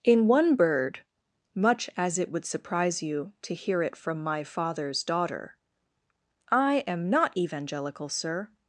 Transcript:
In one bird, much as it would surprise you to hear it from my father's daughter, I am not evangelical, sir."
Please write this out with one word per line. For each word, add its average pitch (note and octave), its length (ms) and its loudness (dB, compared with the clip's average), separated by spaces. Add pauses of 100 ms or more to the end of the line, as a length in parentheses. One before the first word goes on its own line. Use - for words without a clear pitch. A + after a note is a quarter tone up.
In A3+ 240 6
one D4 280 6
bird, D3+ 440 2 (540)
much A3+ 440 2
as F3+ 200 -2
it F3+ 140 -2
would E3 140 -6
surprise F3 580 -4
you D3+ 380 -6
to - 120 -8
hear F3 300 -2
it - 120 -4
from D#3+ 280 -6
my D3+ 200 -2
father's D#3 600 -4
daughter, E3+ 540 -4 (920)
I C#4 380 4
am F3 220 -2
not D4+ 280 2
evangelical, C#3+ 760 -4
sir." E3+ 400 -6 (180)